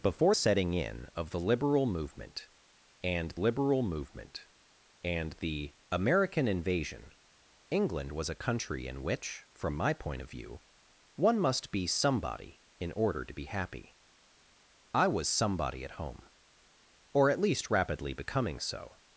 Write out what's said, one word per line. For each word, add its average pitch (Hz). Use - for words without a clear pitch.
Before 151
setting 95
in 60
of 82
the 87
Liberal 131
movement 76
and 85
Liberal 127
movement 82
and 82
the 76
"American 143
invasion" 87
England 95
was 78
a -
country 78
in 65
which -
(from 80
my 98
point 69
of -
view) 58
one 220
must 139
be 92
"somebody" 76
in 85
order 90
to -
be 71
happy. 90
I 156
was 98
"somebody" 76
at 67
home; 71
or 143
at 143
least 185
rapidly 78
becoming 78
so... -